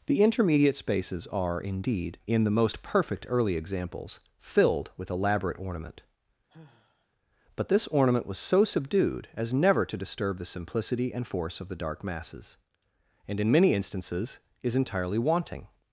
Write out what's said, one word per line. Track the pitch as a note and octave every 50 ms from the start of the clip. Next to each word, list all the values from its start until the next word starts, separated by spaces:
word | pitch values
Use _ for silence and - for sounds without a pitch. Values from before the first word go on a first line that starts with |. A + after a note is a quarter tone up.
| _
The | - C#3+ F#3+ G#3
intermediate | A3+ A3 - A3 F3 D3+ D3 C#3+ C#3 C3+
spaces | - - - G#2 G2 F#2 - F#2+ E2+ -
are, | - - G2+ F#2 F2 F2 F2
indeed, | - G2 F#2+ F#2+ F#2+ C3+ A#2 F#2 E2 E2 F2 _ _
in | - A2+ A2+ A2
the | G#2
most | G#2 A2+ A#2 G#2+ - -
perfect | - - - G3 - - G2+ - - -
early | B2 B2 A2+ G2+ F2+
examples, | E2 E2 F2+ G2 F2+ F2+ E2+ - - - - - - _ _ _ _
filled | _ - - G3+ F#3 A#2+ F2 D2 C#2 - _
with | - F2+ -
elaborate | F#2 F2+ G2 G2+ G#2 G2+ F#2+ F2+ D2+ -
ornament; | F#2+ F#2+ F2 E2 D#2+ D2 - - _ _ _ _ _ _ _ _ _ _ _ D#3+ D#3+ C#3 _ _ _ _ _ _ _ _ _ _ _ _ _ _ _ _ _
but | - G#2+
this | - F#3 G#3+ -
ornament | - - C#3+ C3+ B2+ B2 A#2+ -
was | - F#2+
so | - - - - F#3+ G#3+
subdued | G#3 - - C3+ C#3 - G3 D3 F2 B1+ B1 - - -
as | A2 A#2 A#2
never | B2+ C3+ D#3+ G3 F#3 B2 F#2
to | - -
disturb | F#2 F#2+ - - - G#2 G2 F#2+
the | F2+ F2
simplicity | - - F2+ E2+ - - A2+ G#2 - B2 A2+ B2 B2
and | - B2 A#2+
force | - - F#2 E2 E2 - -
of | F#2 G2
the | F#2+
dark | D#2+ E2+ D#2 D2+ -
masses; | - G2 F2 D#2+ D2 - - B1 - - - _ _ _ _ _ _ _ _ _ _ _ _ _ _
and | - G2+ G2+
in | G#2 A2
many | B2+ E3 F#3+ F3+
instances | A2+ G2+ G2 - - F#2+ - - F2+ F2 G#2+ B2 - - _ _ _ _
is | - B2 A2+
entirely | C3 C3 - - F#2 F2+ F2+ G2
wanting. | A2+ A#2 D3+ E3 F3 E3 - - C#2+ - - _ _ _ _